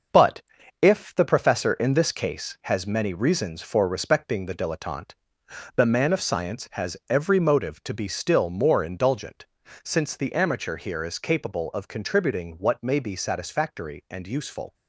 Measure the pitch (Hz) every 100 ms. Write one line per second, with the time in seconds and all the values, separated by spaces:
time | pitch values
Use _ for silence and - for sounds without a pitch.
0 | _ 185 90 - _ _ - _ 180 208
1 | - - 170 147 - 120 117 - 123 139
2 | 160 - 92 80 - - - 101 92 110
3 | 107 85 127 180 90 80 - 110 95 90
4 | - 151 - 107 90 87 87 80 - 69
5 | - - _ _ _ - - - 120 120
6 | 143 185 - 87 87 110 - - 92 -
7 | _ 131 165 190 160 143 87 76 - 110
8 | 101 - - 160 87 90 143 127 85 90
9 | 127 117 - _ - _ _ - - 165
10 | 151 - 139 156 185 127 - 80 104 82
11 | 82 - - 160 - 90 82 107 - 113
12 | 104 202 175 98 85 82 107 123 120 143
13 | 117 95 - 90 87 - 156 - 82 76
14 | _ 92 92 135 - - - _